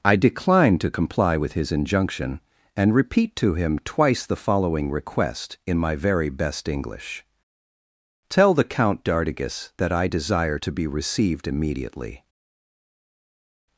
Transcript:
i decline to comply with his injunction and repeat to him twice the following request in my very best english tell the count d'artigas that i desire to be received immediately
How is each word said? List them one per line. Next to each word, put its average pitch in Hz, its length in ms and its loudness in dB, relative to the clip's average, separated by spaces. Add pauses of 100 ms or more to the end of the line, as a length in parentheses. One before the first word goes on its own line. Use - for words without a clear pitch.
i 101 120 6
decline 127 640 4
to 85 100 -2
comply 85 480 0
with 73 160 -2
his 80 180 -2
injunction 76 680 -2 (360)
and 104 200 4
repeat 220 400 0
to 104 180 0
him 80 320 0
twice 143 400 0
the 98 100 -2
following 85 540 0
request 73 680 -6 (100)
in 87 100 0
my 82 180 0
very 80 360 0
best 71 360 -6
english 60 560 -8 (1040)
tell 190 280 4
the 139 80 4
count 107 400 0
d'artigas 80 760 -2
that 87 140 0
i 90 160 0
desire 82 520 0
to 73 160 -6
be 80 140 -4
received 76 600 -2
immediately 67 760 -4 (1500)